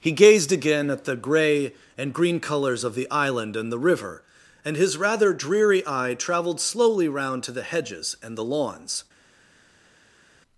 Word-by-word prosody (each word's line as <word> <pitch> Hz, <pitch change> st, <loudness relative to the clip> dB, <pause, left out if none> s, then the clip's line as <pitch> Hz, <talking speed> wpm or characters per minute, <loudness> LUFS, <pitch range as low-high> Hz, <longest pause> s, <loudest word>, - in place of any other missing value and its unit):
He 160 Hz, -, 0 dB
gazed 205 Hz, -2 st, +8 dB
again 150 Hz, -5 st, +1 dB
at 135 Hz, -, -4 dB
the 135 Hz, -, -2 dB
gray 145 Hz, +1 st, +1 dB, 0.2 s
and 130 Hz, +1 st, -6 dB
green 170 Hz, +3 st, +1 dB
colors 140 Hz, -6 st, -2 dB
of 120 Hz, -2 st, -5 dB
the 130 Hz, +1 st, -5 dB
island 125 Hz, -7 st, -1 dB
and 110 Hz, +1 st, -5 dB
the 120 Hz, -, -4 dB
river, 175 Hz, +6 st, -1 dB, 0.4 s
and 150 Hz, +1 st, -4 dB
his 190 Hz, +4 st, +2 dB
rather 205 Hz, 0 st, +3 dB
dreary 200 Hz, +1 st, +2 dB
eye 125 Hz, -4 st, -2 dB
traveled 170 Hz, +5 st, -2 dB
slowly 210 Hz, -1 st, +2 dB
round 135 Hz, -3 st, -4 dB
to -, -, -6 dB
the 130 Hz, -, -7 dB
hedges 165 Hz, -1 st, -5 dB
and 115 Hz, 0 st, -14 dB
the 110 Hz, -, -6 dB
lawns. 145 Hz, +6 st, -4 dB
150 Hz, 165 wpm, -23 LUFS, 130-175 Hz, 0.4 s, gazed